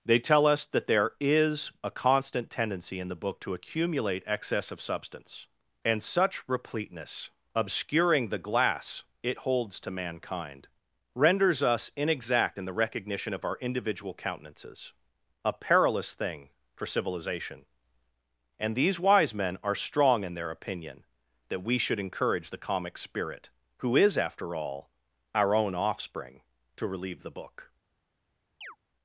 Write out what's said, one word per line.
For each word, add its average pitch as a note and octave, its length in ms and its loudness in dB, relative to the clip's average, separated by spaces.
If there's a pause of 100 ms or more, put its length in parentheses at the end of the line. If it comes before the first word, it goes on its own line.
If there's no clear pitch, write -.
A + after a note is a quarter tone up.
They A#2 160 6
tell D3+ 280 6
us D3 180 2
that - 220 0
there A2 320 4
is D3+ 520 2 (120)
a G#2 80 -4
constant C3 580 2
tendency G2 500 -4
in F#2 80 -6
the F2+ 80 -6
Book F#2 260 -4
to F#2+ 120 -4
accumulate A#2+ 720 -2
excess G#2 460 -2
of F2+ 100 -10
substance, - 680 -8 (380)
and A2+ 160 2
such - 460 0
repleteness, - 840 -6 (260)
obscuring C#3+ 720 2
the G2 100 -2
glass G#2 640 0 (180)
it B2 180 -4
holds B2 420 -2
to G2+ 100 -6
mankind, E2+ 760 -8 (460)
renders E3+ 480 4
us A#2+ 340 2
inexact B2 640 0
in F#2+ 80 -6
the F#2 80 -6
recognition G#2 600 -2
of F#2+ 100 -4
our F#2 140 -2
individual G#2+ 560 -4
countenances: - 800 -10 (500)
a A2 80 2
perilous C#3 640 4
thing D#2+ 380 -6 (260)
for G#2 80 -6
civilization. F2+ 800 -4 (920)
And A2 200 -2
these F3 240 0
wise F3+ 340 4
men F#2 300 -2
are G2+ 100 2
strong C3 480 2
in F2 100 -4
their E2+ 160 -4
opinion D#2+ 540 -8 (460)
that F#2 140 -4
we B2 140 2
should A#2 220 0
encourage G2 520 -2
the F#2 80 -10
Comic F2+ 400 -2
Spirit, - 520 -8 (280)
who B2 180 0
is F#3 200 6
after F2 380 -2
all C#2+ 360 -6 (440)
our G#2 220 4
own G#2+ 180 2
offspring, D#2+ 680 -4 (340)
to A2+ 100 -4
relieve F#2 380 -6
the D#2+ 80 -8
Book. - 400 -14 (1300)